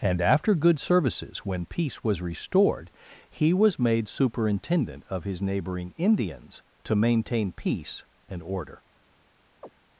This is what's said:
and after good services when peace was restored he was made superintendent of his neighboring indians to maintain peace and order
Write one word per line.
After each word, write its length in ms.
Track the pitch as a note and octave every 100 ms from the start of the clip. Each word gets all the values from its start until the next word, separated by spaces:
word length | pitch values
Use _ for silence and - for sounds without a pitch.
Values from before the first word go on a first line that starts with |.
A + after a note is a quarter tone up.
and 180 | G#2 F2+
after 360 | F2+ C#3+ -
good 240 | F3+ E3 D#3
services 600 | - F3+ C#3+ - - -
when 280 | G2 F#2 E2+
peace 360 | - D#3+ -
was 180 | A2+ F#2
restored 680 | F2 E2+ - F3+ F#3+ - E2 _ - - _
he 240 | - D3+
was 260 | F#3 G#3+ -
made 300 | A#2+ A2+ G#2+
superintendent 960 | - C3 A#2+ A2 G2+ - E3+ F2+ C#2+ -
of 140 | F#2
his 180 | F2+ F2+
neighboring 520 | G2 G2 F2+ F2+ F2+
indians 680 | - F#3+ G3+ G2 B1+ - - _ _
to 100 | -
maintain 560 | G#2 A#2 A#2 - A#2 G2+
peace 520 | - F#3+ G#2 D2+ - - _ _
and 140 | F2+
order 400 | E2 F#2+ - - _ _ _ _ _ _ _ _ - _ _